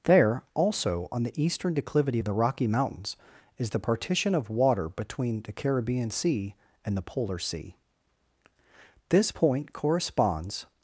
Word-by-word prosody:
There, 130 -10 +6
also, 150 - +1
on 120 -1 -1
the 120 +5 -2
eastern 170 +2 0
declivity 140 -4 +1
of 115 -1 0
the 105 - -1
Rocky 120 +4 +1
Mountains, 105 -4 -1 0.4
is 120 -4 -3
the 110 - 0
partition 175 - +1
of 125 -9 -1
water 120 -7 +3
between 110 - -4
the 105 -1 -11
Caribbean 125 -3 -1
Sea 105 - -1 0.3
and 105 -2 -2
the 95 - -3
Polar 100 -8 -4
Sea. - - -5 1.3
This 195 +6 +5
point 145 -2 +1
corresponds 105 - 0
120 Hz, 145 wpm, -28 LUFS, 105-150 Hz, 1.3 s, There